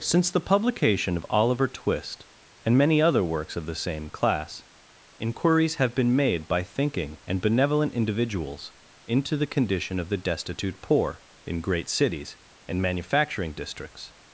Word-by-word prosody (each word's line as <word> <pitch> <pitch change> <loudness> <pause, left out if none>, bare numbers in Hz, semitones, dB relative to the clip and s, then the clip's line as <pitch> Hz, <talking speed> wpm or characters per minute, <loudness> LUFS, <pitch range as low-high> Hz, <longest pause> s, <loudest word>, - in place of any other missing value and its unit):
Since 175 +1 +3
the 180 - +1
publication 165 - +2
of 80 - -8
Oliver 125 +5 +3
Twist, 130 - -4 0.4
and 115 +3 +5
many 155 +2 +5
other 165 -7 +5
works 80 -2 -3
of 80 - -6
the 80 -1 -6
same 75 -2 -5
class, 75 0 -1 0.5
inquiries 160 +8 +2
have 125 -3 +1
been 125 -1 +3
made 90 - +1
by 90 +2 0
thinking 100 - -3
and 95 0 -2
benevolent 145 +7 +3
individuals 105 -10 -2 0.3
into 135 +6 0
the 150 0 0
condition 95 - -1
of 85 - -5
the 100 - 0
destitute 90 +1 -4
poor - - +1 0.3
in 85 0 -4
great 85 0 -2
cities - - 0 0.3
and 90 +2 -3
manufacturing 90 - 0
districts. - - -10
110 Hz, 150 wpm, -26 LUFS, 85-140 Hz, 0.5 s, and